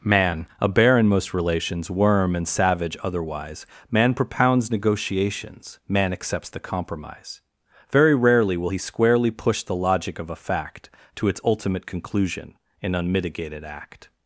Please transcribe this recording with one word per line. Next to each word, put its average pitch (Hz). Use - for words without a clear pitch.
Man, 92
a 110
bear 113
in 113
most 98
relations, 85
worm 95
and 85
savage 87
otherwise, 78
Man 120
propounds 127
negotiations, 101
Man 98
accepts -
the -
compromise; -
Very 151
rarely 117
will 87
he 92
squarely 117
push -
the 95
logic 90
of 82
a 82
fact -
To 104
its -
ultimate 101
conclusion 87
in 92
unmitigated 85
act. -